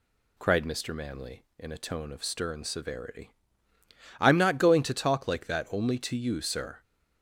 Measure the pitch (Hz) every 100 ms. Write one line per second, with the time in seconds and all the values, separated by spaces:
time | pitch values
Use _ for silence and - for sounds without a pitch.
0 | _ _ _ _ - 87 80 76 - 78
1 | 73 69 65 - _ - 78 78 - 82
2 | 76 71 - - 85 76 73 85 76 67
3 | - - - _ _ _ _ _ _ _
4 | - - 123 165 185 143 175 165 139 127
5 | 143 135 - 85 - 82 - 98 117 123
6 | - 120 120 87 - - 65 - _ _
7 | _ _